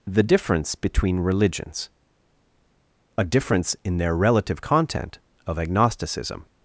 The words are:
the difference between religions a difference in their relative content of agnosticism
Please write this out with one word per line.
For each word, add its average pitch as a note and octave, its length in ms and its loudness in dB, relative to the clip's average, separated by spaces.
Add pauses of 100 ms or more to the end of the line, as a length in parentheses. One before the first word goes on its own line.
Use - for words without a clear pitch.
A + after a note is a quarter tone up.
the G2+ 160 2
difference G2 520 0
between F#2 460 0
religions F#2 680 0 (1300)
a A2 60 0
difference F#2 600 0
in F2+ 140 -2
their E2+ 180 0
relative G2+ 460 2
content - 580 -2 (300)
of D#2+ 100 -4
agnosticism E2 880 -2 (180)